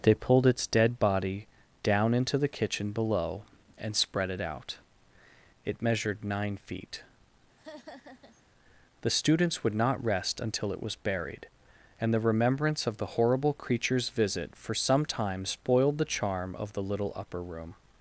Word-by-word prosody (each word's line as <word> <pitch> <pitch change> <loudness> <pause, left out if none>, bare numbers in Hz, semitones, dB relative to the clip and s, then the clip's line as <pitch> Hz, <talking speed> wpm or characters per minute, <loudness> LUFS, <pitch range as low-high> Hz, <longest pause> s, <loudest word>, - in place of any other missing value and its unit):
They 110 - +8
pulled 130 +4 +4
its 125 -1 +4
dead 115 +2 +3
body 95 0 +1 0.4
down 105 +2 +3
into 130 +3 +2
the 145 +1 +2
kitchen 105 -5 -3
below 105 -4 -2 0.4
and 110 0 -6
spread 95 -2 +2
it 95 +1 -5
out. 75 -8 -6 0.9
It - - -5
measured 110 -4 0
nine 100 0 -3
feet. - - -10 2.0
The - - 0
students 165 +2 +3
would 115 -2 0
not 120 +5 +1
rest 105 -3 -1
until 110 -3 -3
it - - -9
was 110 -1 -4
buried, 95 -6 -5 0.5
and 115 0 +1
the 115 - +3
remembrance 125 +8 +2
of 110 -3 -3
the - - -7
horrible 130 +5 +3
creature's 125 -2 0
visit 110 -6 -1
for - - -5
some 135 +3 +3
time 100 -10 -3
spoiled 130 - +2
the 155 - +2
charm 95 -10 -3
of 105 -1 -7
the 100 - -4
little 100 +1 -3
upper 95 -2 -8
room. 85 -1 -11
110 Hz, 155 wpm, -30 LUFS, 100-125 Hz, 2.0 s, They